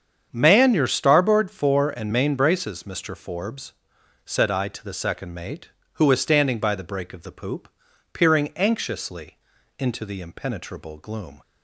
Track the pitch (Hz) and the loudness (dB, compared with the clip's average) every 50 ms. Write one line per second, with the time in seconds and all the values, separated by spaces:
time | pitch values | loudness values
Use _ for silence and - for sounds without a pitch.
0 | _ _ _ _ _ _ - 117 135 156 190 233 262 262 233 170 131 117 - - | _ _ _ _ _ _ -2 4 6 6 8 8 6 6 4 4 2 0 0 2
1 | - 139 143 170 185 220 214 214 214 175 - - 151 143 139 139 143 147 - 123 | 6 6 6 8 6 6 2 2 2 -2 -6 -2 0 2 4 4 2 0 -2 -4
2 | 110 107 107 123 135 147 143 123 135 156 117 - - 110 90 - - 98 92 - | -4 0 0 2 2 2 2 2 2 2 2 0 -2 -8 -8 -8 -10 -10 -10 -10
3 | - - 95 - - - 87 85 90 104 127 135 - - _ _ _ _ _ _ | -8 -10 -12 -10 -8 -8 -8 -6 -6 -8 -8 -10 -16 -18 _ _ _ _ _ _
4 | _ _ _ _ _ - - - 113 101 98 92 98 101 - - - 101 95 - | _ _ _ _ _ -6 0 0 2 2 2 -2 -2 -4 -6 -10 -12 -10 -10 -4
5 | - 107 90 - 95 87 85 87 85 95 139 170 - - _ _ _ _ _ - | -4 -4 -4 -4 -8 -10 -8 -8 -8 -8 -8 -10 -12 -20 _ _ _ _ _ 2
6 | 156 143 131 - - - 156 147 143 135 123 110 110 107 104 92 90 87 101 95 | 4 4 4 2 2 2 2 2 2 0 -2 -2 0 -2 -2 -2 -6 -6 -6 -6
7 | 90 - - 87 - 90 - - - 98 120 175 _ - _ _ _ _ _ _ | -6 -8 -12 -14 -14 -16 -14 -10 -8 -8 -8 -8 _ -20 _ _ _ _ _ _
8 | _ _ _ - 175 165 160 151 147 143 _ - 185 220 233 - - - 104 - | _ _ _ 0 2 2 2 2 0 -4 _ -2 0 0 0 -2 -4 -6 -6 -8
9 | - - 90 85 78 - _ _ _ _ _ _ _ _ _ - 135 127 117 - | -8 -10 -10 -10 -12 -14 _ _ _ _ _ _ _ _ _ -4 -2 -2 -2 -4
10 | 110 98 101 95 87 85 - - - 135 117 87 - - 95 82 - 80 78 76 | -6 -6 -6 -8 -8 -10 -12 -8 -8 -6 -6 -6 -8 -10 -12 -12 -10 -12 -14 -12
11 | - 107 110 110 92 73 69 76 _ _ _ _ | -10 -8 -8 -8 -8 -10 -14 -18 _ _ _ _